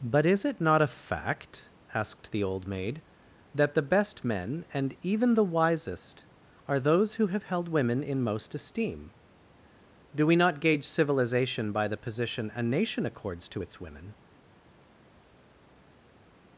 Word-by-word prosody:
"But 145 Hz, +5 st, +3 dB
is 195 Hz, +7 st, +4 dB
it 285 Hz, -6 st, -1 dB
not 155 Hz, -2 st, +6 dB
a 155 Hz, -, +5 dB
fact," -, -, -6 dB, 0.2 s
asked -, -, -4 dB
the 105 Hz, -2 st, -1 dB
Old 95 Hz, -1 st, -4 dB
Maid, 100 Hz, +10 st, -5 dB, 0.5 s
"that 145 Hz, 0 st, +2 dB
the 160 Hz, -, +4 dB
best 205 Hz, +8 st, +1 dB
men 120 Hz, -, -3 dB
and 135 Hz, -2 st, -2 dB
even 220 Hz, +6 st, +3 dB
the 220 Hz, -, +6 dB
wisest 165 Hz, -, -1 dB, 0.4 s
are 140 Hz, 0 st, +1 dB
those 170 Hz, -, +3 dB
who 220 Hz, -1 st, +2 dB
have 205 Hz, +2 st, -3 dB
held 175 Hz, -2 st, -3 dB
women 135 Hz, -5 st, +2 dB
in 140 Hz, -3 st, -2 dB
most 110 Hz, +4 st, -3 dB
esteem? 145 Hz, -, -5 dB, 1.0 s
Do 150 Hz, +1 st, +3 dB
we 165 Hz, +2 st, +7 dB
not 175 Hz, -3 st, +5 dB
gauge 155 Hz, -2 st, +3 dB
civilization 125 Hz, -6 st, +1 dB
by 105 Hz, 0 st, 0 dB
the 105 Hz, 0 st, -6 dB
position 120 Hz, -1 st, -4 dB
a 120 Hz, -, -3 dB
nation 215 Hz, -, 0 dB
accords 90 Hz, -3 st, -7 dB
to -, -, -6 dB
its -, -, -10 dB
women?" 80 Hz, +8 st, -15 dB
145 Hz, 150 wpm, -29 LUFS, 115-170 Hz, 1.0 s, we